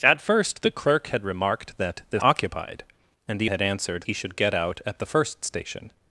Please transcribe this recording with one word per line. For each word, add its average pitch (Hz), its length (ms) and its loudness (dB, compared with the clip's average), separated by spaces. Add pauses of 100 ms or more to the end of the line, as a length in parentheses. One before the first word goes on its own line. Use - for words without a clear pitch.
At 147 180 6
first - 400 2
the 113 100 2
clerk - 360 2
had 113 160 -2
remarked 95 540 -2
that 90 320 -4
the 107 140 0
occupied, - 640 0 (440)
and 104 100 -4
the 110 120 2
had 95 120 0
answered 98 440 -2
he - 100 -6
should 95 240 -6
get 104 180 2
out 87 320 -2
at 104 120 -6
the - 80 -4
first - 380 -2
station. - 480 -8 (180)